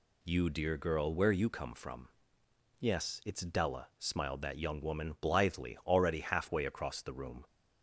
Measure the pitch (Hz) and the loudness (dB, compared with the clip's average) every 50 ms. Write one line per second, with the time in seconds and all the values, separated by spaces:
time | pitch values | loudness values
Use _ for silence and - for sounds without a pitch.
0 | _ _ _ _ _ 82 85 90 87 82 73 78 76 80 80 76 - 87 80 78 | _ _ _ _ _ 0 2 2 2 2 2 0 0 0 -2 0 0 0 2 2
1 | 73 78 80 85 98 110 101 90 107 117 - - - 62 57 - - 67 62 62 | 2 0 2 4 4 4 4 4 2 0 -2 -4 -8 -8 -8 -10 -10 -10 -10 -10
2 | 62 - _ _ _ _ _ _ _ _ _ _ _ _ _ _ 120 117 95 82 | -14 -18 _ _ _ _ _ _ _ _ _ _ _ _ _ _ 0 0 0 0
3 | - - - - - 107 - - 90 87 - 92 82 73 64 64 62 - _ _ | -2 -6 -8 -8 -8 -8 -8 -6 -8 -2 0 2 2 2 0 -4 -10 -14 _ _
4 | - - - 82 71 67 67 71 71 69 71 73 78 78 76 73 71 78 78 78 | -8 -4 -2 -2 -2 -2 -2 -4 -4 -6 -4 -2 -2 -2 -2 -2 -2 -2 -2 -2
5 | 78 80 78 _ - 78 82 95 101 92 - - 65 60 55 - - - 90 92 | -4 -6 -6 _ 0 4 6 6 6 4 2 -2 -10 -10 -10 -10 2 6 6 6
6 | 90 85 80 78 - - 90 85 - - - 78 71 67 - - 71 67 - - | 6 6 2 0 -2 0 -2 -2 0 0 -2 0 0 -2 -2 -4 -6 -6 -6 -6
7 | - - 65 65 67 64 62 62 - _ _ _ _ _ _ _ | -8 -8 -8 -8 -8 -8 -10 -12 -16 _ _ _ _ _ _ _